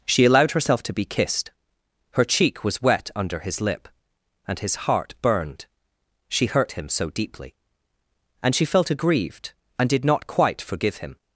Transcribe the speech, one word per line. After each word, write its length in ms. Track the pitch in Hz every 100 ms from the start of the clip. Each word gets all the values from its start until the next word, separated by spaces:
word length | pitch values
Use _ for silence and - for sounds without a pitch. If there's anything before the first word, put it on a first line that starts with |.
She 200 | - -
allowed 260 | 123 131 156
herself 320 | 165 - 120
to 100 | -
be 120 | 104
kissed. 460 | 101 - 104 - - _ _ _ _ _ _
Her 140 | -
cheek 380 | 120 - 170 -
was 180 | 107 -
wet 280 | 127 107 -
under 240 | 104 95 82
his 220 | 95 -
lip, 260 | 107 - - _ _ _ _ _ -
and 120 | 95
his 160 | 101 - -
heart 280 | 110 - -
burned. 440 | 123 101 76 67 - _ _ _ _ _ _
She 200 | - 120
hurt 260 | 143 -
him 160 | - 76
so 200 | - 82
deeply. 460 | - 107 - 65 _ _ _ _ _ _ _ _ _
And 120 | 127
she 100 | 127
felt 260 | 156 190 175
aggrieved, 600 | 143 165 151 80 - - _ _ -
and 120 | 123
did 140 | 139
not 240 | 139 147 -
quite 340 | - 139 -
forgive 360 | - 87 107 -
him. 200 | 71 67 _